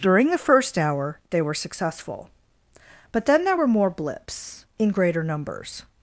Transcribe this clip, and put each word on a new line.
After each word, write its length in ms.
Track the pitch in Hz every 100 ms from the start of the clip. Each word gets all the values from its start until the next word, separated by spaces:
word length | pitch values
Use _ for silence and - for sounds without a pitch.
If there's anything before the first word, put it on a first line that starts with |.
During 300 | 196 190 285
the 80 | 349
first 400 | - 262 247 -
hour, 400 | 151 143 139 151 _
they 140 | 170
were 100 | 151
successful. 760 | 151 - - 165 - - 98 - _ _ _ _ _ - - _
But 160 | 233 233
then 180 | 302
there 100 | 370
were 140 | 359 285
more 240 | 220 196
blips, 760 | 170 151 - - - - - _ -
in 120 | 214
greater 340 | 196 180 165
numbers. 580 | 160 151 143 53 - - - _